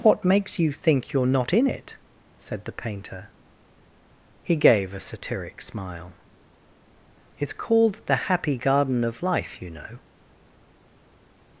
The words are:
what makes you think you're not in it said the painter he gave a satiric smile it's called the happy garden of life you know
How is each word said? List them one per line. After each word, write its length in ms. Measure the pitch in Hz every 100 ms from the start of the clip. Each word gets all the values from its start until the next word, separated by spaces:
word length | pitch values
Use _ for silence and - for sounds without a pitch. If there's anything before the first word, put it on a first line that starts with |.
what 220 | 220 202
makes 320 | 180 202 196 -
you 140 | 160
think 420 | - - 139 -
you're 140 | 135 127
not 260 | 131 120
in 140 | 196
it 320 | 277 - - - - _ _ -
said 260 | - 107
the 160 | 107 -
painter 540 | 117 101 95 95 101 _ _ _ _ _ _ _ _ _ _ -
he 140 | -
gave 380 | 160 143 110 95
a 80 | 95
satiric 600 | - 107 - 107 85 -
smile 540 | - 110 95 85 85 87 _ - _ _ _ _ _ _ _ - _ -
it's 140 | 147
called 560 | - - 226 226 - -
the 220 | 131 -
happy 260 | 180 - 127
garden 460 | 139 139 139 123
of 180 | 117 113
life 400 | 180 147 92 -
you 100 | 87
know 280 | 80 - 123 _ _ _ _ _ _ _ _ _ _ _ _ _ _ _ _